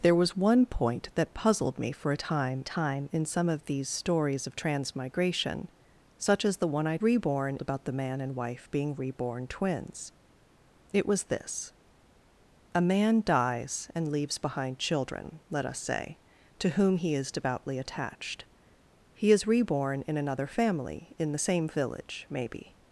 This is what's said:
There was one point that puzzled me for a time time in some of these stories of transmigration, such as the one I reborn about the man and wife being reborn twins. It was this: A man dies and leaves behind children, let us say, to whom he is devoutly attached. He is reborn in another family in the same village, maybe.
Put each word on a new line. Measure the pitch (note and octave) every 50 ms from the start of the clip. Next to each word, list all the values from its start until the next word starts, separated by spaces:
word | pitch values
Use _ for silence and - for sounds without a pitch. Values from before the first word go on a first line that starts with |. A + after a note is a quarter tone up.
There | - F3 E3+
was | E3+ F3+ F3 -
one | F#3 F#3 G#3+ A#3+ B3+ B3
point | - - - B2 A#2 A#2+ - - - -
that | E3+ D#3+ - -
puzzled | - - A3 G#3+ - C#3 A#2+ B2+
me | - A#2+ A#2
for | C#3 - - D3
a | C#3+
time | - - - D#3+ D3 C3 B2+ C3 C3 C3
time | - - E3+ D#3+ C#3+ C3+ C#3 C#3 -
in | - D#3+ D#3
some | - - F3 F3 E3+
of | D#3+ D3+ -
these | - D3 C#3 C3+ -
stories | - - - - F3 D#3+ D3+ C#3+ C#3 C#3+ -
of | C3+ -
transmigration, | - - D#3+ D3 C#3 C3+ - - C#3 B2+ B2+ - F3 F3+ F3+ E3+ - - - - - - - _ _ _ _ _ _ _ _ _ _
such | - - G3+ - -
as | G#3 F#3 -
the | F#3 E3
one | C#3+ D3 D#3
I | D#3 D#3+ E3 G#3+
reborn | A3+ A#3+ A#3 - D#3+ C#3 C#3 C3+ C#3 C#3 C3+
about | B2+ - C#3 C3+ -
the | -
man | B2+ C3+ C3+ B2+ C3 C3+
and | C3+ C3+ C3+
wife | B2+ A#2+ A#2+ B2 - - -
being | - C#3+ C#3+ D3 C#3+
reborn | C3+ C3 C3 - - B2 A#2+ A#2 B2 B2+ B2+
twins. | - - G3 F#3+ E3+ A#2 - - - - - - _ _ _ _ _ _ _ _ _ _ _ _ _ _ _ -
It | - G3+ - -
was | G3+ F#3+ -
this: | - - - - - - - - - - _ _ - _ _ _ _ _ - _ _ _ _ _ _ - - _ -
A | - F3
man | F3 F3 F#3+ G3+ G#3 A3 A3+ A3+
dies | G#3+ - D#3+ C3 B2 B2 B2 A#2+ A#2+ - - - - - -
and | E3 E3 D3+
leaves | D3 D3 D3 C#3+ - -
behind | - C#3 - - C3 C3 C3 -
children, | - - E3 C#3+ B2+ - - - - - D#3+ D#3+ _ _
let | F3 C#3+ C3
us | B2 B2+ -
say, | - - - - - - - _ _ _ _ _ _ _ _ -
to | - F#3
whom | D3 G3 G3 F#3+ F#3+ E3+
he | F3+ E3+ D3+
is | C3+ C3+ -
devoutly | - C#3+ - C3 B2+ - - C#3 C3+ B2+
attached. | C3+ - - - C3+ - - _ - - - - - _ _ _ _ _ _ _ _ _ _ _ _ _
He | _ - - G#3
is | G#3+ G3+ - G#3+
reborn | A3+ A#3+ A#3+ - D#3+ C#3 C#3 C3+ C3+ C#3
in | - - D3+ D3+
another | C#3+ C#3+ C3+ C3+ C3+
family | C#3+ - - A#3 A3+ F#3 D3 B2 - D2+ - - - - -
in | E3 D3+
the | D3
same | D3+ - - F#3 F3 D#3+ D#3
village, | - D3+ C3+ - - - - - - - -
maybe. | - - C3+ B2 A2+ - - - - - _ _ _